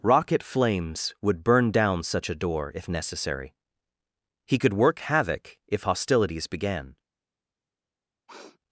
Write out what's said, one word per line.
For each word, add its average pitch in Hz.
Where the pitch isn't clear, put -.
Rocket 123
flames 95
would 95
burn 120
down 101
such -
a 92
door, 78
if -
necessary. 73
He 135
could 117
work 123
havoc 117
if -
hostilities 92
began. 80